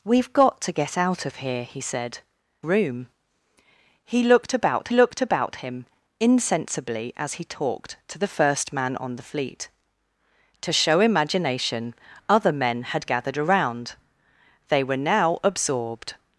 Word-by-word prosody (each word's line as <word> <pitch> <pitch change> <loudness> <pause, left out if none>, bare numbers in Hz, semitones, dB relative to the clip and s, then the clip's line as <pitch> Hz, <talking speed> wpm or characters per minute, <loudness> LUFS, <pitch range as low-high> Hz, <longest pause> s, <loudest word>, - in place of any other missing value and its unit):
"We've 245 +4 +2
got 270 -2 +5
to 180 - -2
get 150 -1 -3
out 180 -1 0
of 140 - -7
here!" 130 -2 -5
he 135 +2 -12
said. 120 -2 -5 0.4
"Room!" 150 - 0 1.0
He 240 +1 0
looked 245 +2 +5
about 255 - 0
looked 245 +2 +4
about 255 - 0
him. 125 -1 -10 0.3
Insensibly, 160 - +1
as 145 -3 -5
he 170 - -9
talked - - -6
to - - -11
the 205 - -1
first 145 -5 +1
man 130 -2 -3
on 125 -1 -7
the - - -14
fleet 140 -4 -7 1.0
to 170 - -2
show 155 +2 +5
imagination, 150 - +1 0.3
other 205 -3 +5
men 120 -4 -1
had 155 +4 -5
gathered 130 +3 -3
around. 150 -8 0 0.7
They 145 -3 +3
were 135 0 -2
now 165 +3 +2
absorbed. 125 - -2
150 Hz, 145 wpm, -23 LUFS, 125-195 Hz, 1.0 s, got